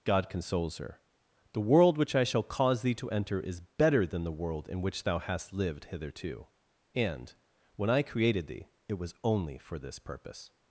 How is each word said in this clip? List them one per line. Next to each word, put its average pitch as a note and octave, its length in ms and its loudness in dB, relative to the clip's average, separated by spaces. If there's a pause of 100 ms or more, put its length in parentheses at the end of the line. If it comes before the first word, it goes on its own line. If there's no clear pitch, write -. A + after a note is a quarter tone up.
God F#2+ 260 2
consoles E2+ 480 -2
her: - 240 -10 (520)
"The A2 80 -2
world D3+ 360 6
which D3 180 0
I C3 80 6
shall A#2+ 180 2
cause B2+ 400 0
thee B2 140 2
to - 160 -6
enter G#2 280 0
is F2 220 -6
better A2+ 460 4
than E2+ 160 -2
the E2 80 -2
world D#2+ 360 -4
in F#2 140 -4
which F#2 220 -2
thou E2+ 160 0
hast - 340 -6
lived F2 320 -2
hitherto, D2 640 -8 (480)
and D#2+ 400 -2 (400)
when G#2 160 0
I C3+ 100 4
created A2+ 460 0
thee, B1+ 220 -12 (200)
it G#2+ 60 0
was F2 180 -6 (100)
only F#2 360 0
for - 180 -10
this C2+ 220 -12
purpose." - 520 -14 (180)